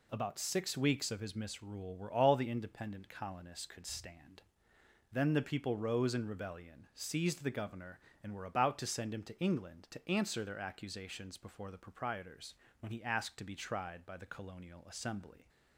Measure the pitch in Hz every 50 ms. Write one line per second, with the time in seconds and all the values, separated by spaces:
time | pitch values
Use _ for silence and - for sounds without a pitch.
0 | _ _ - 107 113 101 - - - - - 185 185 - - 135 127 143 139 -
1 | - - 113 98 113 104 95 110 107 101 - - 104 101 104 98 95 92 92 90
2 | 101 104 - 117 131 139 143 127 127 117 117 120 110 107 - - 113 107 98 98
3 | 95 _ - - 107 98 95 87 87 87 85 - - - - 92 87 - - -
4 | - 90 85 82 73 - 95 - - _ _ _ _ _ _ _ _ _ _ _
5 | _ _ - 127 139 151 151 147 139 - 147 139 - 131 117 104 110 113 117 120
6 | 127 127 120 123 113 107 104 92 101 95 87 85 87 82 80 67 - - _ -
7 | - - - 156 170 175 156 - 139 139 120 120 104 95 95 92 90 90 90 -
8 | - - - _ - 104 101 98 95 92 - 123 127 143 139 - 131 - - -
9 | 113 107 110 110 98 - 113 - 175 196 180 120 92 87 82 85 - _ - -
10 | _ - 180 214 - - - 117 107 101 101 104 101 95 - - 107 98 92 104
11 | 95 90 - - 98 95 - - - 104 - - 101 98 92 92 - 101 - -
12 | 127 123 117 98 90 90 78 - - - - _ - - _ _ - 110 113 117
13 | - 120 113 113 - - - - 104 95 98 - - - 117 101 92 87 87 85
14 | 85 - 95 87 95 - - - 101 95 92 90 90 85 87 85 - - - -
15 | - 117 113 101 87 82 - - - - _ _ _ _ _